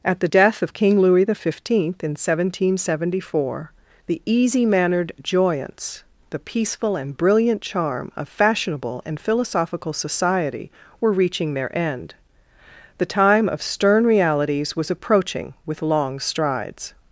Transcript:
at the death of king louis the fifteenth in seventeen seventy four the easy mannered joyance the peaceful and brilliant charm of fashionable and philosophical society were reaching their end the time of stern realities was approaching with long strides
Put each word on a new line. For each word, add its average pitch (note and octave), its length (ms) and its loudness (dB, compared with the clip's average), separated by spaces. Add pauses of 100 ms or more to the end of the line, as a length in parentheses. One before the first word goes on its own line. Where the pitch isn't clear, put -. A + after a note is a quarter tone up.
at F#3 160 0
the F3+ 80 0
death F#3+ 380 4
of D#3+ 100 -6
king G3+ 280 4
louis F#3 240 6
the G#3 100 0
fifteenth F3 680 -2
in D3+ 100 -2
seventeen F#3 640 0
seventy F3 560 -4
four D3 400 -2 (340)
the E3+ 180 -2
easy A#3+ 400 2
mannered F3+ 460 2 (100)
joyance - 840 -2 (260)
the D3+ 80 -6
peaceful G#3+ 560 -4
and C#3 220 -6
brilliant G#3+ 440 2
charm C#3+ 540 -4
of C#3+ 140 -8
fashionable D3+ 760 -2
and D3+ 140 -6
philosophical G#3+ 760 -2
society E3 760 -2 (300)
were A3+ 120 2
reaching F3+ 440 0
their C3 200 -4
end D3 380 -4 (880)
the F3+ 100 0
time G#3 400 4
of - 140 -6
stern G#3+ 420 2
realities D3 720 2
was E3 160 -2
approaching F3+ 640 -2 (100)
with D#3 160 -6
long D3 380 -2
strides - 720 -6 (180)